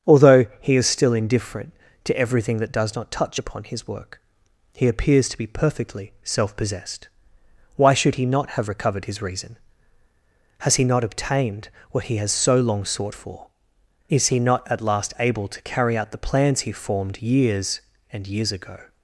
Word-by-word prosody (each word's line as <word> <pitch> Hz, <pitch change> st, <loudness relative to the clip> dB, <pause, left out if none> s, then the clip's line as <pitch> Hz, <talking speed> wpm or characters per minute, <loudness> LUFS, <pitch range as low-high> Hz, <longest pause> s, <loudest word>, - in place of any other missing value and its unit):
Although 140 Hz, -5 st, +10 dB
he 135 Hz, -2 st, +2 dB
is 125 Hz, -3 st, +4 dB
still 130 Hz, -4 st, +3 dB
indifferent 110 Hz, +1 st, -2 dB, 0.3 s
to -, -, -1 dB
everything 120 Hz, -2 st, 0 dB
that 115 Hz, +2 st, -4 dB
does 110 Hz, -5 st, -2 dB
not -, -, -8 dB
touch -, -, -3 dB
upon -, -, -8 dB
his -, -, -9 dB
work -, -, -12 dB, 0.5 s
he 125 Hz, -, +1 dB
appears 135 Hz, +1 st, +3 dB
to 130 Hz, -, -7 dB
be 115 Hz, -, -6 dB
perfectly 110 Hz, -6 st, -4 dB
self 105 Hz, -3 st, -2 dB
possessed. 105 Hz, -4 st, -7 dB, 0.7 s
Why 135 Hz, 0 st, +7 dB
should 135 Hz, +3 st, +3 dB
he 130 Hz, -, -2 dB
not 135 Hz, +3 st, -1 dB
have 115 Hz, -4 st, -4 dB
recovered 105 Hz, -1 st, -4 dB
his 105 Hz, +2 st, -8 dB
reason? 95 Hz, +4 st, -8 dB, 1.0 s
Has -, -, +4 dB
he 135 Hz, -, +3 dB
not 125 Hz, -1 st, +2 dB
obtained 115 Hz, -3 st, -3 dB, 0.2 s
what -, -, -3 dB
he 115 Hz, -, -3 dB
has 105 Hz, -1 st, -1 dB
so 110 Hz, +5 st, +4 dB
long 110 Hz, -6 st, 0 dB
sought 100 Hz, +1 st, -4 dB
for? -, -, -16 dB, 0.6 s
Is 130 Hz, -2 st, +4 dB
he 130 Hz, -, +1 dB
not 125 Hz, +1 st, +1 dB
at 120 Hz, -2 st, -2 dB
last 105 Hz, -1 st, -1 dB
able 120 Hz, -4 st, -1 dB
to -, -, -13 dB
carry 120 Hz, -3 st, -1 dB
out 105 Hz, 0 st, -5 dB
the -, -, -11 dB
plans 135 Hz, 0 st, +1 dB
he 110 Hz, -, -7 dB
formed 100 Hz, -1 st, -6 dB
years 115 Hz, -5 st, +1 dB, 0.3 s
and 100 Hz, -2 st, -10 dB
years 105 Hz, +2 st, -2 dB
ago? 100 Hz, -, -12 dB
115 Hz, 180 wpm, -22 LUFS, 105-130 Hz, 1.0 s, Although